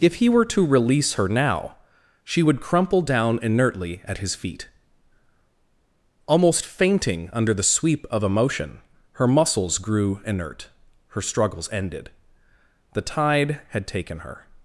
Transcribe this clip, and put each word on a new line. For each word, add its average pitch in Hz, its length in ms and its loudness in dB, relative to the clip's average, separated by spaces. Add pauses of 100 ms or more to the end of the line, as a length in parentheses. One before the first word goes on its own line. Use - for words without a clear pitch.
If 170 140 4
he 240 120 2
were 233 180 4
to 202 200 2
release 135 480 4
her 95 160 0
now 117 480 -2 (460)
she - 200 0
would 151 180 4
crumple 185 420 2
down 117 400 0
inertly 107 600 0
at 98 140 -8
his 95 180 -6
feet. - 340 -10 (1600)
Almost 170 400 4
fainting 120 680 0
under 113 220 0
the 98 100 -2
sweep - 460 0
of 107 140 -2
emotion, 101 580 -2 (320)
her 123 140 0
muscles 127 500 2
grew 101 460 -2
inert, 92 460 -8 (380)
her 104 140 -8
struggles 95 500 -4
ended. 95 380 -6 (840)
The 104 80 -2
tide 147 680 -2
had 101 180 -6
taken 85 340 -8
her. - 260 -16 (180)